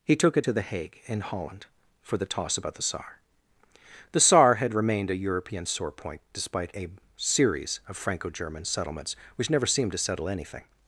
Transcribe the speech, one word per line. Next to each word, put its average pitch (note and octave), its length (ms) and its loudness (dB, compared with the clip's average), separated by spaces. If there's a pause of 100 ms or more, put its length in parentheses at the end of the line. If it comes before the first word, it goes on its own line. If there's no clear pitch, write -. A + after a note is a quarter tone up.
He D3+ 120 6
took D#3+ 220 4
it C#3 80 2
to B2+ 100 0
The G#2 100 2
Hague E2+ 440 -8
in G#2+ 140 -4
Holland F#2 460 -8 (360)
for - 140 -4
the F#2+ 80 -2
toss - 320 -4
about - 180 -6
the - 80 -10
Saar. - 380 -8 (920)
The D#3+ 80 2
Saar C3+ 340 10
had A2+ 180 -2
remained G#2+ 380 0
a F#2 60 0
European F#2 500 -4
sore D#2+ 240 -4
point D#2 300 -12 (120)
despite F2+ 420 -6
a F#2 140 -8 (280)
series - 720 2
of - 80 -12
Franco F2+ 340 -4
German D#2+ 340 -10
"settlements" D#2 500 -6 (220)
which B2 140 -2
never C#3 160 2
seemed A2 260 0
to F#2+ 60 -6
settle F2 300 -4
anything. F2+ 340 -8 (240)